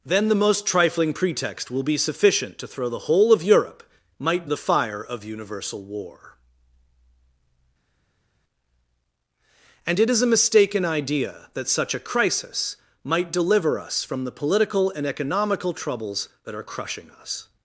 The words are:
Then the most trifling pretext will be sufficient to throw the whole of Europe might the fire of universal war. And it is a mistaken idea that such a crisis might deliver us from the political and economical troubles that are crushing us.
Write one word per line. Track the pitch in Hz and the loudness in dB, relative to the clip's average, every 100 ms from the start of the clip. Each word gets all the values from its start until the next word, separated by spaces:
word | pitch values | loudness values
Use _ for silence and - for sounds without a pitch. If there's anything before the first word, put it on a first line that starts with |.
Then | 131 190 214 | 0 0 2
the | |
most | 208 208 202 | 4 4 2
trifling | - 180 170 - 160 | 2 2 4 2 -2
pretext | 147 185 151 117 92 - | 0 -2 -2 -6 -8 -6
will | 127 | -4
be | 135 147 | -2 -2
sufficient | - 143 202 - 101 - | -2 4 4 4 -4 -10
to | 123 | -12
throw | - 123 | -6 -6
the | 117 | -4
whole | - 170 226 | 2 4 6
of | 208 | 6
Europe | 175 190 - - - _ _ _ | 8 4 4 -10 -20 _ _ _
might | 151 180 156 | -2 -2 -2
the | 143 | -4
fire | - 160 117 104 | 2 2 0 -6
of | 113 120 | -8 -10
universal | 107 107 104 104 - 107 | -8 -10 -8 -8 -8 -10
war. | 98 104 90 71 - _ _ _ _ _ _ _ _ _ _ _ _ _ _ _ _ _ _ _ _ _ _ _ _ _ _ _ _ _ _ _ _ _ _ _ | -8 -8 -8 -14 -20 _ _ _ _ _ _ _ _ _ _ _ _ _ _ _ _ _ _ _ _ _ _ _ _ _ _ _ _ _ _ _ _ _ _ _
And | - 175 | -2 2
it | 226 | 4
is | 233 | 4
a | 240 | 4
mistaken | 233 - 220 202 202 | 4 6 6 4 2
idea | 175 156 135 147 107 85 - | 0 -2 0 -2 -2 -6 -12
that | 135 123 | -8 -2
such | - 139 | -2 -2
a | 127 | -4
crisis | - 240 208 - - - - - _ _ | -4 0 0 -2 -6 -6 -8 -10 _ _
might | 135 165 180 | -2 -2 0
deliver | 175 175 208 160 110 | -2 2 2 2 -2
us | 82 - | -4 -6
from | - 131 | -6 -6
the | 127 | -8
political | 120 147 202 214 196 190 | -4 0 2 2 2 0
and | 156 143 | -2 -6
economical | 135 139 185 208 196 180 | -4 -2 -2 0 -2 -2
troubles | - 151 120 107 101 - _ | -4 -6 -4 -6 -6 -10 _
that | - | -12
are | 104 | -12
crushing | 104 - 107 - 82 - | -10 -10 -8 -10 -14 -20
us. | - - - _ | -12 -12 -12 _